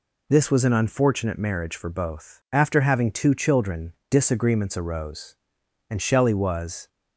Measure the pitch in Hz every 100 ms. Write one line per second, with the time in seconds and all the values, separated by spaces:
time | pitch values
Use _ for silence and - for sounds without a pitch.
0 | _ _ _ 147 - 135 123 117 110 -
1 | 139 - 113 - 104 90 85 - 85 85
2 | 85 80 - - _ 135 147 156 139 131
3 | 117 - 147 135 - 135 98 82 82 -
4 | _ 139 - 117 120 113 98 92 85 82
5 | 78 76 - _ _ _ _ _ _ 104
6 | - 131 127 101 98 85 85 - - _
7 | _